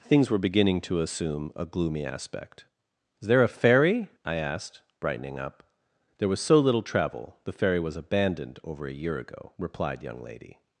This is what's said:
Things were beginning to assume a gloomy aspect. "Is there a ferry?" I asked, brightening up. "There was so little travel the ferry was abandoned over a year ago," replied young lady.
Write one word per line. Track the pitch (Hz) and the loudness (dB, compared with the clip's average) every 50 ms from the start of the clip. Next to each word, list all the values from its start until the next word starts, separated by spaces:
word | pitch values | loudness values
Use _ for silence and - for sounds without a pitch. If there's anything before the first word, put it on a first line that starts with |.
| _ | _
Things | - 147 147 135 117 | 4 4 4 6 4
were | 113 | 2
beginning | 101 92 98 87 104 101 98 92 90 | 0 0 2 4 4 4 4 2 0
to | - - 90 85 | -2 -2 -2 -2
assume | 80 80 - - 87 80 76 73 76 78 - | -2 -2 -4 -4 -4 -4 -2 -4 -6 -8 -8
a | - 87 | -8 -8
gloomy | 82 - 92 85 82 78 76 71 | -6 -2 -2 -2 -2 -2 -4 -6
aspect. | 67 65 71 - - - - - _ - - - _ _ _ _ _ _ _ _ _ _ _ | -6 -8 -10 -10 -10 -10 -12 -12 _ -18 -20 -20 _ _ _ _ _ _ _ _ _ _ _
"Is | 104 | 0
there | 101 120 131 123 | 2 4 4 4
a | |
ferry?" | 107 - - - 120 120 131 147 175 220 247 208 - _ _ _ | 4 2 4 6 6 6 6 6 4 2 -2 -4 -8 _ _ _
I | - 82 | -4 -4
asked, | 80 78 71 73 95 - - - - _ _ _ _ | -2 -2 -4 -4 -6 -8 -14 -20 -20 _ _ _ _
brightening | - 78 67 60 65 69 67 | -4 -4 -4 -4 -8 -10 -8
up. | 67 67 67 _ _ - _ _ _ _ _ _ _ _ _ _ | -8 -10 -10 _ _ -20 _ _ _ _ _ _ _ _ _ _
"There | _ 107 | _ 0
was | 95 95 - | 0 0 -2
so | - - 160 151 | 4 6 6 6
little | 139 135 120 113 | 6 4 2 2
travel | 104 - - 101 80 71 - 60 57 - _ _ _ | -2 0 0 0 0 0 -4 -10 -14 -16 _ _ _
the | 98 | -12
ferry | - - 107 95 90 87 | -4 0 0 2 2 0
was | 82 80 76 | -2 -4 -6
abandoned | 80 76 _ 101 101 98 95 87 76 69 62 64 - - | -8 -6 _ 0 2 2 0 0 -4 -8 -12 -12 -14 -12
over | 82 78 71 73 | -12 -10 -10 -10
a | 67 67 | -10 -10
year | 69 78 82 80 | -6 -6 -4 -4
ago," | 65 58 - - - - - _ - | -6 -8 -12 -16 -18 -18 -18 _ -10
replied | 90 82 - - 87 71 67 62 | -10 -10 -6 -6 -4 -4 -4 -8
young | 73 65 58 62 | -10 -12 -12 -12
lady. | 60 58 57 60 - - - _ _ _ _ _ | -14 -14 -16 -16 -18 -20 -20 _ _ _ _ _